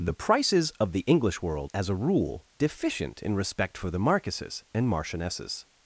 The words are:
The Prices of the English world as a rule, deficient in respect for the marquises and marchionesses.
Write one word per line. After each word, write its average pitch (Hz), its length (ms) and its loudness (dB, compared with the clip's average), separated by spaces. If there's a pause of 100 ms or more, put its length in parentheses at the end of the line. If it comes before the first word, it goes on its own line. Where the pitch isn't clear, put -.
The 87 120 0
Prices 208 640 2
of 95 140 2
the 92 80 0
English 123 420 4
world 76 300 -2
as 95 160 -2
a 98 60 2
rule, 104 500 0 (140)
deficient - 640 -2
in 104 100 0
respect 98 420 -2
for - 140 -4
the 85 80 -2
marquises - 720 -2
and 120 160 0
marchionesses. 85 800 -4 (200)